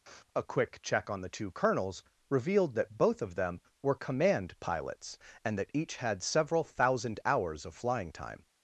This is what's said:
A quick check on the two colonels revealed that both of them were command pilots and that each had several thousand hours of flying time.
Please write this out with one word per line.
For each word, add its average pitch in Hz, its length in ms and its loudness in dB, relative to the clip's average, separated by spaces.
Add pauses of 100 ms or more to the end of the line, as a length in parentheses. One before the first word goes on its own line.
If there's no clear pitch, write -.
(340)
A 127 60 2
quick - 400 -2
check - 280 0
on 98 120 -4
the 92 80 -8
two 101 220 -8
colonels 123 520 0 (260)
revealed 147 460 2
that 107 220 0
both 208 240 4
of 92 140 -6
them 87 260 -2 (200)
were 139 120 2
command 135 640 0
pilots - 580 -6 (280)
and 107 140 0
that 98 140 -4
each 160 240 -4
had 107 260 -2
several 160 400 0
thousand 123 640 0
hours 90 400 0
of 85 100 -12
flying 117 360 -2
time. 55 360 -14 (180)